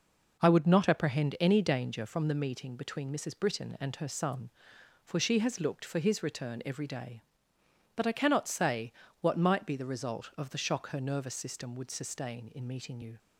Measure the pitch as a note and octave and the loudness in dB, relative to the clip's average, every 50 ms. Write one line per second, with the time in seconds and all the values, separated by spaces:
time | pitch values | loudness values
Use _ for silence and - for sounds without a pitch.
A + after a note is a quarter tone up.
0 | _ _ _ _ _ _ _ _ - E3+ E3+ E3+ D3 E3+ F3+ G3+ F#3+ - D#3 - | _ _ _ _ _ _ _ _ 6 8 8 8 8 8 6 8 8 6 4 4
1 | - D3 A#2 D3+ D3 C#3+ - - E3+ F3 G3+ G#3+ F3+ E3+ C#3+ B2+ B2 B2 A#2 A#2 | 2 0 2 2 0 0 0 2 4 6 6 6 6 4 2 2 0 -4 -4 -6
2 | A2 - - E3 D#3 D3+ D3 D3 C#3+ C3+ B2 - - C3 B2 B2 - - - D#3 | -6 -4 -2 0 0 0 0 0 0 -2 -4 -6 -8 -10 -10 -10 -10 -8 -8 -6
3 | C#3 C3+ C#3+ D3 - D3+ - _ G3 G#3 - - - A#2+ A#2+ - C#3 C#3 C3 - | -6 -4 -6 -6 -6 -8 -4 _ -2 -2 0 -2 -8 -8 -8 -6 -6 -6 -4 -6
4 | D#3+ C3 - - - C#3+ B2 B2+ A#2 A#2+ _ _ - - - - - _ _ _ | -8 -8 -4 -4 -2 -2 -4 -6 -10 -12 _ _ -20 -20 -20 -20 -20 _ _ _
5 | _ - - E3+ - - A#3 A3 G#3+ B3 - - D#3 C3+ G2 _ - - - E3+ | _ -4 -2 -2 2 4 2 2 2 0 -2 0 -2 -2 -2 _ -12 -4 -4 2
6 | D3+ G#3 G#3+ - - D3+ - - C#3 A#2+ A#2 A#2+ - C3+ C3 C#3 D3 C#3 C#3 B2 | 2 2 2 2 -2 -6 -6 -6 -8 -6 -6 -6 -6 -6 -6 -6 -6 -6 -6 -8
7 | A#2+ B2 A#2+ A2 _ _ _ _ _ _ _ _ _ _ _ _ _ _ _ - | -8 -10 -14 -16 _ _ _ _ _ _ _ _ _ _ _ _ _ _ _ -2
8 | A3+ A#3 A3+ - C#4 D4 C#4+ A3 - - - - F#3 D3+ A#2+ A2+ A2+ A#2+ _ - | 0 0 0 2 4 4 4 4 2 -2 0 2 2 2 2 0 -4 -8 _ -18
9 | - - _ _ - E3 E3 E3 E3+ F#3 F#3+ G3 - - C#3+ C3 C3+ B2+ C3+ A#2 | -20 -20 _ _ 0 2 4 4 4 4 4 2 0 -4 -6 -4 -4 -6 -4 -4
10 | C#3 B2 A2+ - - - _ - D3 C3 - D3 - - D#3 C#3 - - - C#3 | -4 -4 -6 -6 -8 -12 _ -8 -8 -6 -6 -6 -2 0 -2 -2 -2 -6 -6 -4
11 | C3 C3+ C#3 C#3 C3 C3 - - - C3 - - C#3 B2 A#2+ B2+ C3 - - - | -2 -2 -2 -2 -4 -6 -8 -8 -8 -10 -8 -8 -10 -10 -8 -10 -10 -10 -8 -8
12 | - - - - C#3 A#2+ A#2 A#2+ A2+ A2 - - B2+ B2 C3 B2+ - - C3 A#2 | -8 -8 -6 -6 -6 -6 -6 -8 -12 -12 -10 -8 -6 -6 -6 -6 -8 -8 -10 -10
13 | A2+ A2+ A#2 A2+ _ _ _ | -10 -12 -14 -16 _ _ _